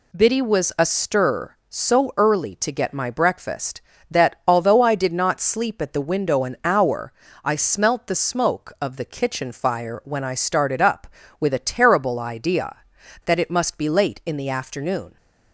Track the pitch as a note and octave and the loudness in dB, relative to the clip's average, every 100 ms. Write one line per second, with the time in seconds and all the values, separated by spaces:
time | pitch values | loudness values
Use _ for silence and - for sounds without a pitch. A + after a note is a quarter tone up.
0 | _ E3+ A3+ C4 B3 G3+ F3 - E3 - | _ 2 2 4 2 0 0 0 0 -2
1 | - G#3 E3 G2+ - _ _ - - B3 | -2 2 2 0 -8 _ _ -8 2 2
2 | C4+ - G#3+ G#3 A#2 F2+ - C#3 C3+ C#3 | 2 2 2 2 -2 -8 -6 -4 -4 -4
3 | B2 A#2+ E3+ F3+ - - - - _ _ | -6 0 0 0 -10 -8 -10 -12 _ _
4 | _ E3+ E3 - - F3+ F3+ A3+ A#3+ G#3 | _ 2 2 2 2 4 6 4 4 2
5 | F#3 E3+ F#3 - - G#3+ A#3 - C#3+ D3 | 0 0 -2 -2 -6 -4 -6 -6 -6 -4
6 | C#3 F#3+ F#3 C#3 B2+ B2 E3+ G3+ F3 D#2+ | -2 -4 0 0 -2 -4 0 2 2 0
7 | A1 _ - - - D3+ - - G#3+ B3 | -8 _ -20 -8 -6 -4 -4 0 0 0
8 | - F#3 - B3 A#3 F#2+ - - C#3 C3 | -4 -4 -4 -2 -2 -2 -12 -8 -8 -6
9 | A#2+ - A#3+ - C3 - C3+ A#2 A#2 A2+ | -10 -4 -4 -4 -8 -4 -4 -2 -8 -10
10 | C3+ C#3+ C3 C3 - D#3 C#3 C3 F#3+ - | -8 -6 -4 -6 -2 0 0 2 2 2
11 | - - - _ D3+ C3 - - B3 F3 | -12 -20 -20 _ -2 -2 -6 4 6 6
12 | C3 A#2+ A#2+ A#2 D#3+ E3+ D#2 - _ _ | 2 -4 -6 -4 -2 -2 -2 -12 _ _
13 | - - - E3+ E3 F3 E3 - D3+ E3+ | -20 -10 -2 0 2 0 -2 -2 0 2
14 | F#3 G2+ - D3 C#3 C3 B2+ C#3+ D3+ F#3 | 0 -2 -8 -6 -4 -6 -6 -8 -6 -6
15 | F2 _ _ _ _ | -8 _ _ _ _